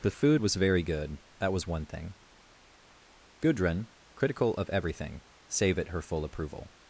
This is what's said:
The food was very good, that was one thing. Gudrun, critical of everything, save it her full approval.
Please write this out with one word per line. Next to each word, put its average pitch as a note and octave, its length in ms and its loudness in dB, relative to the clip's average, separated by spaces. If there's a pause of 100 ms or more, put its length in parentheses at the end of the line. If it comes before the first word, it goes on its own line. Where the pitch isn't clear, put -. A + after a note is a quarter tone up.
The G2+ 100 2
food D3 300 4
was G#2+ 160 2
very F#2 300 4
good, D2+ 340 -4 (200)
that F#2+ 160 0
was F2+ 120 -2
one D#2+ 200 -4
thing. E2+ 280 -12 (1300)
Gudrun, G2+ 480 2 (260)
critical C3 420 0
of F#2+ 120 -2
everything, D#2+ 540 -4 (260)
save F#2 300 2
it D#2 100 -2
her E2+ 140 -6
full D#2 220 -4
approval. - 460 -8 (200)